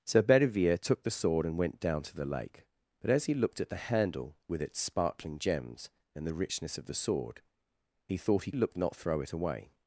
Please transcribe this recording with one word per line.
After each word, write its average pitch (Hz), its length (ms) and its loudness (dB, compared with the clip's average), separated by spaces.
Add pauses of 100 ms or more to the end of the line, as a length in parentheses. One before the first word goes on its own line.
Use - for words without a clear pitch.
Sir 113 160 6
Bedivere 107 560 6
took - 260 0
the - 80 -2
sword 80 340 2
and 82 120 -2
went 87 220 -2
down 80 240 -2
to - 120 -14
the 76 100 -6
lake. 65 400 -6 (340)
But - 100 -4
as 143 160 2
he 151 80 0
looked 127 260 0
at - 100 -2
the - 60 -8
handle 92 600 0 (120)
with 82 140 -2
its - 180 -6
sparkling 82 600 -2
gems 65 500 -2 (260)
and 78 120 -6
the 82 60 -2
richness 80 440 -4
of - 80 -10
the - 80 -8
sword, 67 480 -4 (680)
he 95 100 -2
thought 98 260 2
he - 100 -6
looked 110 260 -2
not 90 200 0
throw 80 240 0
it 69 120 -6
away. 80 380 -4 (160)